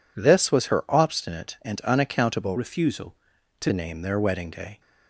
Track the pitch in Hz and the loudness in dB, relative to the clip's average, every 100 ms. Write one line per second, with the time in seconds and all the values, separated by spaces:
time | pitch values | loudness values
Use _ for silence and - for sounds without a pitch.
0 | _ - 110 185 - 135 - 95 - 143 | _ 2 6 6 6 0 2 -2 2 2
1 | 160 - - 82 - - 113 104 110 131 | 2 -2 -8 -10 -12 -12 -8 -6 0 0
2 | 139 - 117 110 101 92 117 - 160 - | 2 0 0 0 -4 -4 -6 -2 -2 -2
3 | 87 _ _ _ _ _ - 95 82 82 | -12 _ _ _ _ _ -2 -2 -4 -8
4 | 92 101 104 87 85 87 90 104 _ _ | -4 0 0 -2 -6 -10 -14 -16 _ _